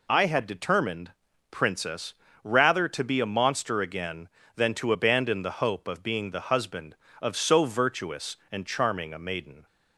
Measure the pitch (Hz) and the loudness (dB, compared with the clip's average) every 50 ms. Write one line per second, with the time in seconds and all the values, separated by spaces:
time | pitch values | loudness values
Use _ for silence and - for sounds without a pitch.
0 | _ - 131 160 196 170 156 139 117 101 101 - - - 185 208 151 98 85 82 | _ 2 2 4 4 4 2 0 0 -2 -10 -8 0 2 2 2 2 0 -4 -6
1 | 87 - - _ _ _ _ _ _ _ - - 131 110 92 - - 87 80 85 | -10 -14 -16 _ _ _ _ _ _ _ -2 0 0 0 0 -2 -6 -6 -6 -8
2 | - - - _ _ _ _ _ _ 107 113 127 143 156 170 185 175 156 - - | -10 -14 -14 _ _ _ _ _ _ 4 6 6 8 8 6 4 0 -2 -2 -4
3 | 131 117 135 131 117 107 104 120 123 135 139 - - - 117 107 98 85 95 92 | -2 0 0 0 0 0 2 2 2 2 2 0 -4 -4 -2 -2 -2 -4 -4 -6
4 | 87 85 82 82 85 - _ _ _ _ _ - 117 113 110 - - 117 110 92 | -6 -6 -8 -10 -14 -18 _ _ _ _ _ 0 0 0 0 -2 2 0 2 4
5 | 120 113 120 127 127 117 107 98 90 90 - - 131 117 98 - _ 98 90 85 | 4 4 4 4 2 0 -2 -2 -2 -6 -4 -2 -2 -2 -2 -4 _ -8 -10 -6
6 | - 113 113 110 104 98 90 87 - - 131 127 110 98 - 87 80 76 - _ | -6 -4 -4 -4 -4 -6 -8 -8 -2 0 0 0 0 -4 -10 -12 -12 -12 -20 _
7 | _ _ - - - 120 101 - - - 160 160 160 127 104 120 127 127 - - | _ _ -14 -6 -6 -4 -4 -2 2 4 6 6 4 2 0 0 0 0 -2 -6
8 | 98 82 73 71 - - - _ _ _ - 98 92 - - - 127 113 104 92 | -8 -8 -8 -8 -10 -10 -12 _ _ _ -8 -8 -6 -6 -2 0 0 0 0 -2
9 | 82 78 78 78 85 92 95 90 78 73 69 76 76 _ _ _ _ _ _ | -6 -8 -10 -10 -8 -6 -6 -6 -8 -10 -20 -20 -20 _ _ _ _ _ _